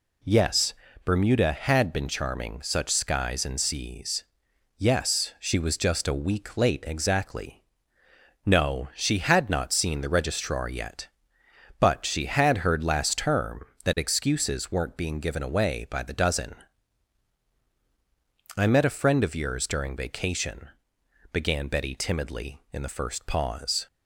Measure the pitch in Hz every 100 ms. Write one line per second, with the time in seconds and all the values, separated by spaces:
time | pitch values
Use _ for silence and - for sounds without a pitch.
0 | _ _ - 110 90 - - - - -
1 | - 90 101 123 82 73 - 135 98 73
2 | 67 - 65 62 57 62 - 80 71 -
3 | - 69 62 65 69 65 - 73 60 62
4 | - - _ _ _ _ _ _ 104 123
5 | - - - - - 92 80 - 90 80
6 | - 69 78 104 - - 120 78 80 80
7 | 98 95 - - - - _ _ _ _
8 | _ _ _ _ - 90 71 67 69 -
9 | - 104 110 175 113 76 - - 90 73
10 | 69 87 78 - - 65 62 62 55 -
11 | - _ _ _ _ - - - 98 69
12 | - - 69 - 143 117 85 80 80 76
13 | - - - 143 57 58 - _ - 87
14 | - - 139 147 - 67 - 90 82 -
15 | 82 78 80 73 65 85 101 60 55 65
16 | 62 69 90 82 - - - _ _ _
17 | _ _ _ _ _ _ _ _ _ _
18 | _ _ _ _ - - 104 135 139 -
19 | 139 143 92 82 71 64 - 76 69 67
20 | 62 - 92 87 - - - _ _ _
21 | _ _ - 85 80 73 71 73 69 65
22 | - 82 64 60 67 69 _ 76 69 -
23 | 64 - - 82 67 57 67 - - _